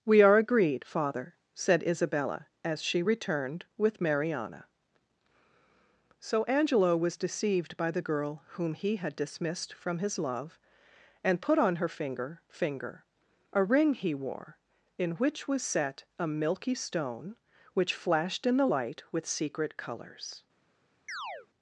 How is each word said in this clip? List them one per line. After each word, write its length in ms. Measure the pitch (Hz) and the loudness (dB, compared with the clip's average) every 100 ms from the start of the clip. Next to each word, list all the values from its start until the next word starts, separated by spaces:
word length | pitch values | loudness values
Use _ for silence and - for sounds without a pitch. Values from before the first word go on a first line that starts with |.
"We 200 | - 214 | 8 10
are 140 | 202 208 | 10 8
agreed, 460 | 220 240 170 127 | 6 4 4 0
father," 520 | - 170 143 127 151 _ _ | -4 -2 -2 -4 -10 _ _
said 300 | - - 170 | -4 4 4
Isabella, 640 | - 170 165 151 127 78 - _ | 4 0 0 0 -2 -4 -10 _
as 180 | 170 156 | -4 -4
she 220 | - 175 | -2 0
returned 640 | 180 226 - 151 131 170 - - | 0 0 -2 -2 -2 -8 -12 0
with 240 | 214 - | 0 2
Mariana. 640 | 170 143 160 143 101 76 - _ _ _ _ _ _ _ _ _ _ _ _ _ _ _ | 0 0 0 -4 -6 -10 -20 _ _ _ _ _ _ _ _ _ _ _ _ _ _ _
So 220 | - 220 | -2 -2
Angelo 520 | 226 269 311 240 180 170 | 2 2 4 4 4 4
was 220 | 170 - | 0 -2
deceived 580 | 180 - 214 185 160 - | -6 -2 0 0 -2 -4
by 160 | 165 | -2
the 100 | 165 | -2
girl 400 | 170 147 147 151 - | -2 -2 -2 -8 -14
whom 220 | - 170 | -6 -4
he 220 | 156 202 214 | -2 -4 -2
had 180 | 170 | -4
dismissed 600 | 143 143 - 170 175 - | -4 -6 -4 -6 -6 -10
from 240 | - 180 170 | -8 -6 -4
his 200 | 202 190 | -4 -4
love, 400 | 151 123 156 - _ _ _ - - _ | -4 -4 -8 -16 _ _ _ -20 -20 _
and 200 | 185 180 | -2 0
put 160 | - 311 | 2 2
on 180 | 220 170 | 4 0
her 140 | 170 | -4
finger 500 | - 143 123 127 165 _ | -4 -6 -4 -8 -10 _
finger 560 | - 160 135 120 - _ _ _ _ _ | -4 -4 -2 -8 -12 _ _ _ _ _
a 100 | 202 | 0
ring 300 | 190 269 311 | 4 4 4
he 220 | 240 185 | 2 -2
wore, 440 | 143 135 - - - _ _ _ - | -2 -6 -8 -12 -20 _ _ _ -4
in 200 | 175 165 | -4 0
which 300 | 269 294 - | 0 0 -4
was 140 | 269 | -4
set 420 | - 170 139 - - - | -2 -2 -2 -6 -20 -6
a 80 | 165 | -4
milky 500 | 151 151 190 - 247 | 0 -2 -2 -4 -4
stone 600 | - 175 139 117 156 226 _ _ _ | -4 -4 -4 -6 -12 -16 _ _ _
which 200 | - 180 | -2 -2
flashed 520 | - 180 160 180 - 247 | -2 0 0 0 -2 0
in 100 | 254 | 2
the 120 | |
light 380 | 262 147 120 - - | 2 0 -2 -10 -6
with 140 | 165 | -6
secret 520 | - - 147 - 151 - | -6 -4 -4 -2 -6 -6
colors. 680 | - 117 - - - - _ _ _ _ _ _ - 719 880 605 466 _ | -10 -10 -12 -16 -16 -16 _ _ _ _ _ _ -14 -12 -10 -12 -16 _